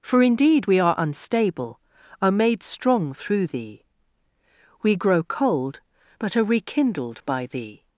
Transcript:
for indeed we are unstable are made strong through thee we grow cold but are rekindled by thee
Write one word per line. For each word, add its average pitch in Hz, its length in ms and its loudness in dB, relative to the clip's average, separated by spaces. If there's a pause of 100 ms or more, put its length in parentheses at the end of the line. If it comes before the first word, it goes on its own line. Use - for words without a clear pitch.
for 254 200 2
indeed 254 480 4
we 185 140 4
are 170 160 2
unstable 160 840 -4 (420)
are 190 100 4
made 220 300 0
strong 214 500 -2
through 196 360 -2
thee 110 360 -10 (960)
we 214 140 4
grow 180 280 2
cold 139 560 -2 (380)
but 214 180 -4
are 226 80 4
rekindled 208 840 -2
by 131 200 -2
thee 113 380 -10 (140)